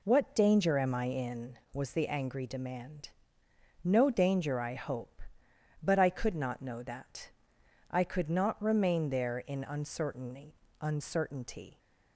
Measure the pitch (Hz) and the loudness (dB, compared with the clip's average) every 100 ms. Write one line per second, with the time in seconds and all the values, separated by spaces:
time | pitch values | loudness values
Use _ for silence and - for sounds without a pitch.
0 | 196 262 - - 208 214 170 143 131 123 | 4 2 2 4 6 6 4 2 2 0
1 | 123 131 123 120 117 120 _ 139 139 170 | -2 -2 -4 -6 -10 -14 _ -6 -4 -2
2 | 151 143 131 135 127 127 127 123 127 151 | -2 -2 -4 -6 -6 -6 -8 -8 -12 -16
3 | - _ _ _ _ _ _ _ 175 208 | -18 _ _ _ _ _ _ _ 2 4
4 | 277 226 185 190 151 127 120 123 - 120 | 4 4 2 2 0 -2 -2 -6 -4 -4
5 | - - - - _ _ _ - 156 196 | -6 -12 -12 -12 _ _ _ -6 2 6
6 | 185 - 220 170 131 123 131 120 123 123 | 6 4 0 2 -4 -4 -6 -8 -8 -12
7 | - - - _ _ _ _ _ _ 175 | -12 -16 -18 _ _ _ _ _ _ 0
8 | 180 185 156 175 202 - 214 220 185 170 | 0 0 0 2 2 0 2 4 4 2
9 | 151 131 123 120 - 139 131 147 147 - | 2 0 0 -4 -4 -6 -4 -6 -6 -4
10 | 147 - 127 131 147 - _ _ 151 151 | -4 -4 -10 -10 -16 -20 _ _ -4 -2
11 | - 165 156 139 120 - 95 - _ _ | -2 -2 -2 -6 -8 -12 -16 -20 _ _
12 | _ | _